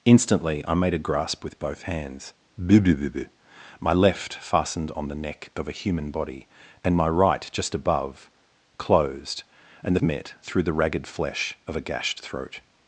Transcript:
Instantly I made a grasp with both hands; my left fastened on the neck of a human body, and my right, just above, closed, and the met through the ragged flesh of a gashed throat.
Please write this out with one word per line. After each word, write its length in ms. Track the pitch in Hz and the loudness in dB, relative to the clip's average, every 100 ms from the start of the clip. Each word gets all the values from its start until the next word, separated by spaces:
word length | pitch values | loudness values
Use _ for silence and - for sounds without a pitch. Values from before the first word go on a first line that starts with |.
Instantly 600 | - 120 - 95 80 76 78 | 10 8 8 0 0 -4 -2
I 60 | |
made 220 | 87 92 | 0 2
a 40 | 85 | 0
grasp 440 | 78 73 78 - | -2 -2 -4 -8
with 160 | 80 - | -10 -8
both 240 | 76 73 | -8 -8
hands; 500 | - 82 71 67 - _ _ - | -6 -6 -8 -12 -18 _ _ -10
my 1400 | 90 104 92 71 71 67 65 _ _ - - - 82 | 6 6 8 2 0 -6 -10 _ _ -20 -20 -4 0
left 400 | 87 95 - - | 6 4 4 -10
fastened 580 | - - 87 78 85 78 | -14 0 0 0 -6 -6
on 120 | 78 71 | -6 -8
the 80 | |
neck 360 | 73 76 - - | -6 -8 -10 -14
of 120 | - 76 | -10 -10
a 40 | |
human 380 | - 104 85 73 | -6 -2 -2 -4
body, 380 | 76 71 65 - _ - _ | -6 -6 -10 -18 _ -20 _
and 120 | 90 | 0
my 120 | 87 80 | 2 2
right, 400 | 82 95 73 - | 4 4 2 -4
just 240 | - - | -6 -6
above, 540 | - - 76 69 - - _ _ _ _ - | -4 0 0 -2 -10 -20 _ _ _ _ -14
closed, 680 | - 90 71 67 - - - _ - - | 2 4 4 -6 -10 -12 -14 _ -20 -10
and 120 | - | -2
the 40 | 90 | 0
met 340 | 82 71 - - | 2 -2 -8 -18
through 220 | - 98 | -4 -2
the 100 | 82 | 0
ragged 340 | 78 80 73 65 | 0 0 -2 -8
flesh 500 | - 73 - - - - | -6 -6 -4 -8 -10 -8
of 80 | |
a 60 | 80 | -8
gashed 400 | - 67 - - | -6 -6 -6 -8
throat. 400 | - 67 65 - _ _ | -10 -10 -10 -14 _ _